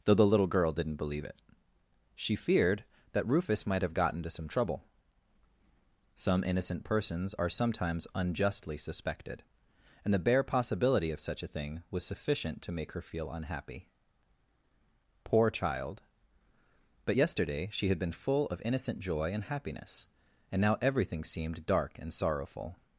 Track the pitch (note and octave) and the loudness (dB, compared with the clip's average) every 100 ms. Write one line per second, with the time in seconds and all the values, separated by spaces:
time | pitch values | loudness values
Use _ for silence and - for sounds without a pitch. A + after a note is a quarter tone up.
0 | - G#2 G2+ G#2 F#2+ F#2+ E2 D#2+ D#2 D2+ | 6 8 8 6 4 4 2 2 -2 -2
1 | D2+ D2 - - _ _ _ _ _ _ | -4 -4 -6 -14 _ _ _ _ _ _
2 | _ - - G#2+ - F3+ F2+ G2+ - _ | _ -8 -2 -2 2 4 4 2 -4 _
3 | _ G#2+ F#2+ D3+ - G#2+ - F#2+ F2+ E2 | _ -2 2 0 2 0 2 0 0 2
4 | E2+ E2+ E2 - D#2 - G#2+ D2 - _ | 0 0 -6 -6 -4 -2 0 -4 -8 _
5 | _ _ _ _ _ _ _ _ _ _ | _ _ _ _ _ _ _ _ _ _
6 | _ - - F#2 - F#2 F2+ F2 - G#2+ | _ -4 2 2 2 0 0 -4 0 -2
7 | - E2+ F#2+ - F2 - A#2+ - F2 E2+ | 0 -4 -4 -2 0 2 0 0 -2 -2
8 | - G2 F2+ E2 G2 - - D2+ - - | -4 -2 -2 2 0 0 -6 -6 -4 -4
9 | - D2 - - _ _ _ _ _ - | -4 -8 -10 -12 _ _ _ _ _ -8
10 | G#2 G2 F2 C3 C3+ C3 A#2+ G2 B2 A#2+ | 0 2 4 2 2 0 0 2 4 4
11 | D#2+ D2+ - D2+ - D#2+ D2 D#2+ - F#2 | 2 -2 -4 -6 -6 -6 -6 -6 -6 -2
12 | - - - D3 D#2+ - - E2+ D#2 F2 | -2 -2 -2 -2 -2 -6 -6 -6 -6 -8
13 | - E2 D#2 E2 D2+ C#2+ - B1+ - _ | -8 -6 -6 -6 -6 -8 -8 -14 -16 _
14 | _ _ _ _ _ _ _ _ _ _ | _ _ _ _ _ _ _ _ _ _
15 | _ _ - A2 A2+ - F2+ C2 C2+ F#2 | _ _ 0 2 4 0 -4 -4 -6 -10
16 | _ _ _ _ _ _ _ _ _ _ | _ _ _ _ _ _ _ _ _ _
17 | - A2 D#3+ - D#2 C#2+ F#2+ - F#2+ F2 | -2 2 2 2 0 -2 -4 -2 0 2
18 | F2 - - C#3 D3 - A#2 C3 - - | 0 -2 0 0 0 -2 -2 -2 -2 -4
19 | F#2 D#2 D#2+ G#2 G2+ C#3+ - - - - | -4 -2 0 -2 -6 -8 -6 -10 -10 -12
20 | - _ _ _ _ F#2+ G#2 G#2+ C3+ C3+ | -14 _ _ _ _ 2 2 2 0 0
21 | F#2 E2 D#2 E2 D#2+ E2+ D#2+ F#2 C#2+ - | -2 -2 -4 -4 -4 -4 0 0 0 -8
22 | D#2 - F2 D2 C#2+ - G1+ F2+ _ | -6 -2 0 0 -4 -8 -10 -12 _